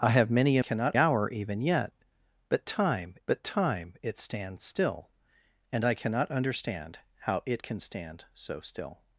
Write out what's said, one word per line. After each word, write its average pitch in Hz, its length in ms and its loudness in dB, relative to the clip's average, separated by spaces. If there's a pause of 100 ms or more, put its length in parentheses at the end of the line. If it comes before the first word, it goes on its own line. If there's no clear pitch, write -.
I 117 60 6
have 117 220 6
many 131 260 4
a 127 60 4
cannot 117 380 0
hour 131 340 4
even 104 300 -4
yet. 147 320 0 (560)
But - 160 0
time 98 500 -2 (120)
but - 160 0
time 98 580 -2
it 113 160 -4
stands 98 460 -6
still, 95 460 -2 (640)
and 117 120 2
I 120 100 4
cannot 117 380 0
understand 120 680 -4 (220)
how 95 260 -2
it 123 180 -2
can 107 200 -6
stand 85 420 -8 (100)
so - 280 -8
still. - 380 -10 (180)